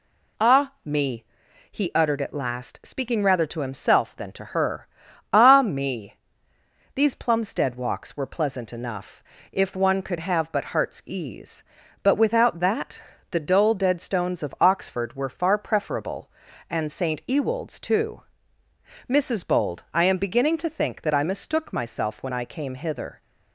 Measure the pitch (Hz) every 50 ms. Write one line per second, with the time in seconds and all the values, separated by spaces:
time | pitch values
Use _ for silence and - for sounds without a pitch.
0 | _ _ _ _ _ _ _ _ 214 233 254 254 285 262 _ _ _ 151 147 147
1 | 143 135 123 113 _ _ _ _ _ _ _ - - _ - - 202 - _ 170
2 | 160 151 147 139 139 - - 143 131 120 120 123 127 - - - - - - -
3 | 262 - 240 214 202 196 185 170 160 151 - 165 139 131 135 - - 240 202 143
4 | 117 - - - 107 95 - - 107 - - 165 151 117 80 - - _ _ _
5 | - - - - _ _ - 208 233 262 277 277 262 214 147 135 139 139 127 113
6 | 101 101 _ _ _ _ _ _ _ _ _ _ _ _ _ _ _ _ _ 262
7 | 285 285 - _ - - 226 226 220 - - - 147 131 123 123 123 117 101 -
8 | - - - - 139 - - - 156 139 - 131 117 - 120 117 120 120 110 98
9 | - - - - _ _ - - - - - - 190 190 - 185 190 190 190 190
10 | 190 - 190 165 165 190 180 165 156 - - 143 - - - 160 143 - - -
11 | _ - 190 190 165 127 - - - - - - _ _ _ - - - _ _
12 | _ 202 - 175 226 208 226 226 233 240 - 165 175 185 220 269 - _ - -
13 | - - - _ _ _ - 170 147 151 185 196 208 220 226 185 196 185 185 170
14 | - - 202 180 180 180 180 - 156 135 - _ 160 185 196 - - - - 123
15 | 120 113 - 135 135 127 - _ 180 185 202 208 - - - - - - 139 113
16 | - 87 73 67 - _ _ _ _ - - - - _ 170 165 156 151 - -
17 | 180 160 156 151 _ - 254 285 247 165 113 82 82 - - - - - 226 190
18 | 131 78 58 - _ _ _ _ _ _ _ _ _ _ _ _ _ - - -
19 | - - 247 294 269 - 247 190 - - 147 120 107 92 87 - - _ - 160
20 | 175 185 190 175 196 180 180 233 262 311 330 311 - 311 - - 165 127 110 -
21 | - 156 147 143 147 170 196 - - - - 311 311 - - 151 120 - - -
22 | 117 107 - - - 131 127 123 123 - - 160 151 131 131 131 151 165 147 131
23 | 101 73 - _ _ _ _ _ _ _